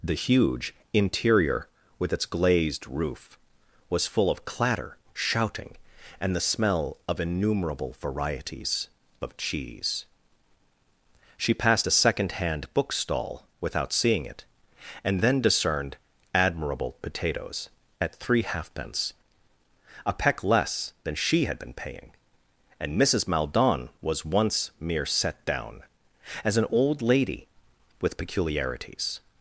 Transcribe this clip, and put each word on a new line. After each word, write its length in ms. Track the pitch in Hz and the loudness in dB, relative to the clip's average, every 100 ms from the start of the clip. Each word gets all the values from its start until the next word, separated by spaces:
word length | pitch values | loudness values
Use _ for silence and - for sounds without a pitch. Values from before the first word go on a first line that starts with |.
The 100 | - | -2
huge 580 | 80 - 127 82 62 - - _ | -2 2 4 4 0 -6 -12 _
interior, 720 | 104 98 - 117 110 76 60 - _ _ _ | 2 2 2 4 6 4 0 -4 _ _ _
with 120 | 87 | -2
its 140 | 85 | -2
glazed 640 | - 85 90 87 80 71 - | -4 2 4 6 4 -2 -6
roof, 500 | 65 78 60 - - _ _ _ _ _ | -4 -4 -6 -16 -20 _ _ _ _ _
was 200 | 85 - | -2 0
full 240 | - 95 | 2 2
of 140 | 73 | 2
clatter, 520 | - - 120 101 - - _ | -4 -2 0 0 -6 -16 _
shouting, 640 | - - 120 107 - - - - - - - | -6 -2 0 0 -4 -12 -16 -20 -20 -20 -6
and 160 | 95 | -2
the 60 | 87 | 0
smell 560 | - - 107 87 69 - - | 0 0 2 2 0 -6 -6
of 120 | 85 | -2
innumerable 760 | 85 87 104 107 85 73 67 67 | 0 0 2 2 0 -2 -6 -6
varieties 880 | 73 67 73 69 - 64 - - - _ _ _ | -6 -2 -4 -4 -8 -8 -6 -6 -6 _ _ _
of 160 | - - | -10 -6
cheese. 680 | - 76 60 55 - - - _ _ _ _ _ _ _ _ _ _ _ _ - | -4 -4 -6 -8 -6 -6 -10 _ _ _ _ _ _ _ _ _ _ _ _ -6
She 160 | - | -2
passed 340 | 113 113 110 - | 2 4 4 2
a 60 | |
second 400 | - 117 - 95 | 4 4 2 -2
hand 360 | - 87 78 - | 0 -2 -2 -2
bookstall 720 | - 139 - - 78 - - _ _ | -2 -2 -4 -2 -2 -4 -10 _ _
without 320 | 85 - 69 | -2 -2 -2
seeing 320 | - 117 98 | 0 2 2
it, 220 | 58 - - _ _ _ - - | -2 -14 -20 _ _ _ -18 -4
and 160 | - 95 | 0 4
then 220 | 113 135 | 4 4
discerned 560 | 113 - 87 73 69 - _ _ _ | 4 2 0 -2 -4 -12 _ _ _
admirable 640 | 92 92 85 76 67 64 - | 2 2 2 -4 -2 -4 -6
potatoes 640 | - - 85 71 - - - _ _ _ | -8 -4 -2 -2 -8 -10 -12 _ _ _
at 200 | 85 - | -4 -4
three 240 | - 120 | 0 2
halfpence 680 | 107 87 - - 57 - - - _ _ _ _ _ _ _ - - | 2 -6 -8 -10 -8 -6 -6 -10 _ _ _ _ _ _ _ -6 -4
a 80 | |
peck 280 | - 143 - | 0 0 0
less 520 | 95 110 - - - _ | 2 2 2 -6 -10 _
than 140 | 80 76 | -6 -2
she 300 | - 170 110 | 2 2 2
had 120 | 69 | -4
been 160 | - | -10
paying 380 | - - - - _ _ _ _ _ _ _ | -10 -12 -12 -18 _ _ _ _ _ _ _
and 180 | 76 87 | -4 2
Missus 280 | 139 110 95 | 4 2 0
Maldon 640 | 82 76 110 127 73 62 _ | 0 2 2 2 2 -4 _
was 240 | 80 78 78 | -4 -4 0
once 460 | 95 110 - - _ | 2 2 0 -4 _
mere 280 | 82 80 69 | -4 -2 -2
set 380 | - 87 - - | -2 -2 -4 -4
down 340 | 67 55 55 - _ _ _ - - | -4 -6 -14 -20 _ _ _ -14 -4
as 140 | - 107 | 0 2
an 80 | 104 | 4
old 320 | 117 139 147 | 4 4 2
lady 460 | 117 131 123 64 - _ _ _ _ _ | 4 4 4 -4 -12 _ _ _ _ _
with 200 | 87 - | -2 -2
peculiarities. 1000 | 80 - 80 73 64 64 - - - - _ _ | -4 0 0 0 -2 -6 -10 -8 -8 -8 _ _